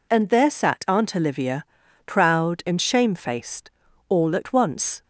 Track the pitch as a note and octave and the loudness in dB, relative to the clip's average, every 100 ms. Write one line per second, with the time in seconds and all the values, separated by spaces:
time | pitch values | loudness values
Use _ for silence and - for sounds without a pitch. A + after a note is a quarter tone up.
0 | _ A3+ G#3 A#3+ C#4+ - F3 - - F#3+ | _ 0 4 4 2 2 -2 -2 -2 0
1 | A3+ F#3 D#3 C3+ B2+ C3+ - _ _ _ | 0 -2 -4 -2 -4 -4 -10 _ _ _
2 | - G3+ E3 E3 E3 E3+ - F3+ - B3 | -4 2 4 4 0 -4 -4 -2 0 2
3 | A#3+ F3 - A#2+ - - - _ _ _ | 2 -2 -4 -6 -8 -14 -14 _ _ _
4 | _ F#3 D#3+ D#3 - B3+ G3 - - - | _ 0 2 -2 0 0 0 -2 -4 -4